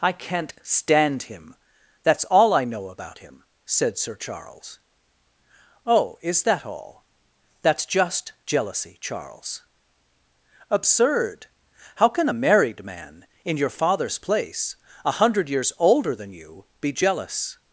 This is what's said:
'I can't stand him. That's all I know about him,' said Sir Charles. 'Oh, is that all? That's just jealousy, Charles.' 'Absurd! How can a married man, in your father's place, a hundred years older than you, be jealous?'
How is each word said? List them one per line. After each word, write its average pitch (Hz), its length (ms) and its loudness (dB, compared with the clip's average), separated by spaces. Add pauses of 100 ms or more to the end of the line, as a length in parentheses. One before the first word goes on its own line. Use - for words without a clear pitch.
'I 180 120 2
can't 175 400 -6 (100)
stand 151 600 2
him. 85 320 -16 (480)
That's 156 220 2
all 202 280 6
I 139 120 2
know 107 240 -8
about 90 300 -14
him,' 69 240 -20 (220)
said 117 320 0
Sir 110 180 -6
Charles. - 640 -14 (1040)
'Oh, 196 360 4
is 170 220 -2
that 190 220 0
all? 87 400 -12 (560)
That's 156 240 2
just - 480 -2 (120)
jealousy, 101 540 -4
Charles.' 69 640 -12 (1040)
'Absurd! 202 800 0 (500)
How 233 120 6
can 311 180 0
a 202 60 0
married 131 540 2
man, 85 420 -16 (180)
in 165 120 -2
your 139 120 0
father's 160 500 0
place, - 580 -4 (280)
a 139 80 0
hundred 202 360 2
years 131 300 -2
older 180 360 4
than 101 180 -10
you, 82 320 -18 (160)
be 147 120 -2
jealous?' - 680 -2 (140)